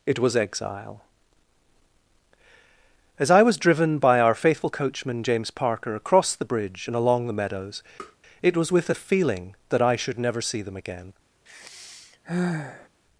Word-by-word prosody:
It 135 -4 0
was 125 0 +1
exile. 105 -5 -4 2.2
As 140 - 0
I 190 +4 +9
was 235 -3 +3
driven 165 -3 +3
by 125 -3 +5
our 115 -1 +5
faithful 160 +7 +1
coachman, 130 -4 -5
James 115 -2 -1
Parker, 115 0 -4
across 185 - +3
the - - -7
bridge 100 -7 -6
and 120 - -6
along 120 0 +1
the 115 - -5
meadows, 100 -1 -7 0.6
it 180 -1 +3
was 165 -2 0
with 175 -2 +1
a - - +3
feeling 100 - -2 0.2
that 120 - +1
I 120 0 +4
should 125 +2 -5
never 120 -1 -3
see 115 -1 -3
them 100 -1 -13
again. 95 0 -13
120 Hz, 145 wpm, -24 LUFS, 105-150 Hz, 2.2 s, I